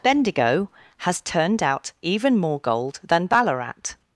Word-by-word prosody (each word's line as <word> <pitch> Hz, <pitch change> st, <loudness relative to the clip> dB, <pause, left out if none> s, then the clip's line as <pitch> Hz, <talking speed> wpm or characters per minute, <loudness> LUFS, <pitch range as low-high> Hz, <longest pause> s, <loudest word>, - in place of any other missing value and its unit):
Bendigo 200 Hz, -, +2 dB, 0.3 s
has 180 Hz, 0 st, -1 dB
turned 175 Hz, +7 st, 0 dB
out 135 Hz, 0 st, -1 dB
even 215 Hz, +9 st, +2 dB
more 155 Hz, -6 st, -1 dB
gold 125 Hz, +2 st, -3 dB
than 170 Hz, +2 st, +2 dB
Ballarat. 200 Hz, -, 0 dB
175 Hz, 130 wpm, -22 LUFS, 135-220 Hz, 0.3 s, Bendigo